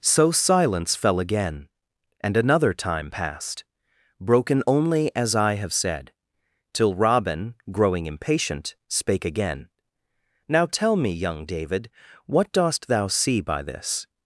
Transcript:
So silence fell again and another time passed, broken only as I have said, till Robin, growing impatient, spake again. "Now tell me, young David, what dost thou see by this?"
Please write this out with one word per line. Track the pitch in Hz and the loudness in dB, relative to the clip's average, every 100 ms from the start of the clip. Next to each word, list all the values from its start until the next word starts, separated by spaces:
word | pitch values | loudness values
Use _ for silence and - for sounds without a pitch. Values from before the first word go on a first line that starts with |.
So | - - 160 | 2 4 4
silence | 170 - 185 156 90 82 | 4 4 4 4 0 -2
fell | - 107 90 | 0 2 2
again | 90 104 92 73 69 _ _ _ _ _ | 0 0 -2 -6 -14 _ _ _ _ _
and | 104 | 0
another | 107 120 160 139 | 2 4 4 2
time | 87 92 80 73 | 0 -4 -4 -6
passed, | - 80 76 - - _ _ _ _ _ _ | -6 -6 -6 -12 -12 _ _ _ _ _ _
broken | 95 120 127 135 127 | 2 2 4 0 2
only | 139 165 160 151 | 2 2 0 0
as | - 117 | -2 0
I | 107 107 | 2 0
have | 104 98 | 0 -4
said, | - 95 76 69 _ _ _ _ _ _ | -2 -2 -4 -10 _ _ _ _ _ _
till | - 110 | 0 2
Robin, | 92 110 123 90 80 110 120 - | 4 4 4 2 -4 -8 -12 -8
growing | 95 101 90 80 | 2 2 2 -4
impatient, | 76 - 156 - 71 - - _ | -6 -2 -2 -2 -6 -8 -16 _
spake | - - 98 | -4 0 0
again. | - 78 98 69 65 _ _ _ _ _ _ _ - | -2 -2 -4 -6 -12 _ _ _ _ _ _ _ -2
"Now | 156 170 | 0 0
tell | - 220 208 | 0 0 2
me, | 117 | 0
young | 85 90 78 | 0 -4 -4
David, | 78 85 80 95 113 _ - - - | -6 -6 -4 -4 -6 _ -20 -20 -2
what | 156 202 | 0 0
dost | 190 170 - - | 0 0 -2 -2
thou | 113 98 | 0 0
see | - - 117 | -2 0 0
by | 85 73 | 0 -4
this?" | 71 67 - - - _ | -6 -10 -8 -8 -10 _